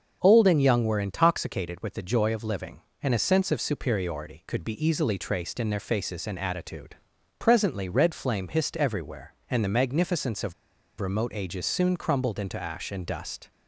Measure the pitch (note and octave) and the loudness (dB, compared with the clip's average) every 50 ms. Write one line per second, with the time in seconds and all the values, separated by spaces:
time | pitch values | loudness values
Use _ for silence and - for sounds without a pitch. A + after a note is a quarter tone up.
0 | _ _ _ _ - F#3+ G#3+ A#3 G#3 F#3+ E3+ D3 C3+ C3+ A#2+ A#2+ A#2 A2 G#2+ G#2 | _ _ _ _ 6 8 8 8 8 8 6 6 6 6 6 4 4 2 2 0
1 | G2+ G2 - - E3 E3+ - - - - - G#2 F2+ E2+ F2 - - G2+ - A2 | 0 -2 2 4 4 4 4 2 -6 -6 -4 -4 -4 -4 -6 -6 -6 -6 -6 -6
2 | F2+ F2+ A#2 A#2 G#2+ A2 A2 A2 A2+ A2 G#2 F2+ F#2 E2+ D#2 D2 _ _ _ _ | -4 0 2 2 2 2 0 -2 -2 -4 -4 -4 -6 -10 -12 -16 _ _ _ _
3 | - C#3 B2 A#2 - - F#3 G3 F#3+ - D3+ A#2+ - - D3 - - C3+ A2+ G2 | 0 0 0 2 2 4 2 2 4 2 -2 -2 -2 -4 -4 -2 0 0 0 0
4 | F#2 F2 D#2 D2 D#2 D#2 - - _ - - G2 D#2+ A#2 G#2+ - D3+ D#3+ D#3 D3+ | 0 -2 -4 -6 -8 -10 -14 -18 _ -6 -6 -4 -4 -4 -4 0 0 0 2 2
5 | D#3+ A#2 G2+ G2 - - G#2 F2+ F2 - - - A#2 G#2+ G#2+ G2+ - - A#2 G2+ | 0 0 0 -2 -2 -2 -2 -2 -2 -6 -4 -2 -2 0 -2 -2 -2 -2 -2 -2
6 | - - F2+ E2 - G#2+ G2 D#2 F#2 F#2 F2+ E2+ - - - D2 C2 - - - | -2 -4 -8 -8 -6 -6 -6 -4 -4 -4 -4 -4 -8 -10 -12 -12 -12 -16 -20 -20
7 | _ _ _ _ _ _ _ _ - A3+ A#3+ A3 A3 E3+ - G2+ F#2+ F2+ F2 B2 | _ _ _ _ _ _ _ _ 4 4 4 6 4 0 -2 -2 -4 0 2 2
8 | D#3 F3 - - - C3+ A2+ G2 F#2 F2 - - - - - - D3+ B2 A2 F#2 | 2 2 0 -2 -2 -2 -2 -2 -4 -2 -2 -2 -2 -2 -2 -2 -2 0 0 -4
9 | D2+ D2+ D2+ C#2+ - - _ _ _ _ C3 A#2+ G#2+ F#2+ G2+ A#2+ C3+ B2 B2+ D#3 | -6 -6 -10 -12 -14 -18 _ _ _ _ -2 0 0 2 2 2 0 2 2 0
10 | F3 - F3+ D3+ - C3 G#2+ - - F#2+ - _ _ _ _ _ _ _ _ - | 0 0 -2 -2 -2 -4 -4 -2 -4 -6 -8 _ _ _ _ _ _ _ _ -4
11 | G2 F#2 G2 G#2+ A#2 A#2+ - G#2 G2 F2 F2+ F#2 - - - - F3+ F3+ F3+ - | -2 0 0 0 0 -2 -2 -4 -6 -4 -4 -4 -4 -4 0 0 2 0 0 0
12 | - - C#3+ C3 B2+ B2+ G#2 - G2+ F#2+ - G2 F2+ E2 D#2+ - - - G2+ F#2+ | 0 0 0 2 2 0 0 -2 -4 -4 -4 -6 -6 -6 -6 -8 -6 -6 -6 -6
13 | F2 E2+ F2 D#2+ D#2+ - - - - - _ _ _ | -4 -4 -6 -6 -6 -12 -14 -14 -16 -20 _ _ _